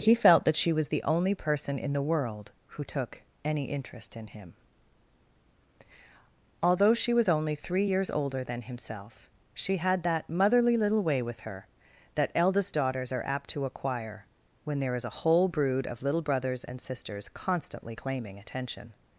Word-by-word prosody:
He 225 +2 +7
felt 180 -8 +7
that 155 - +4
she 165 +1 +6
was 155 -1 +1
the - - -2
only 175 +6 +2
person 150 -5 0
in 140 - -3
the 140 - 0
world 130 -9 -2 0.2
who - - -7
took - - -5 0.2
any 150 -2 -1
interest 125 -6 -5
in 110 -1 -9
him. 105 -5 -14 2.1
Although 195 +6 +5
she 240 0 +2
was 235 -4 +4
only 155 -2 +2
three 180 +6 -1
years 195 -1 +1
older 140 -3 -2
than 120 -1 -5
himself, 110 -3 -5 0.3
she 195 - 0
had 185 0 0
that 165 -3 -1
motherly 235 +7 +4
little 210 -1 +2
way 145 -6 +1
with 120 -1 -6
her 95 -3 -10 0.5
that - - +1
eldest 190 +3 +3
daughters 130 -3 -1
are 125 -2 -3
apt 140 0 -3
to 140 -2 -1
acquire 115 -6 -5 0.4
when 145 -1 -3
there 130 -2 -1
is 125 0 -1
a 120 - -7
whole 170 +3 +5
brood 135 -6 0
of 120 +2 -8
little 155 +4 +1
brothers 130 -4 -1
and 125 +1 -9
sisters 105 -6 -3
constantly 155 -10 -4
claiming 115 -5 -6
attention. 120 +1 -7
140 Hz, 170 wpm, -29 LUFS, 125-175 Hz, 2.1 s, He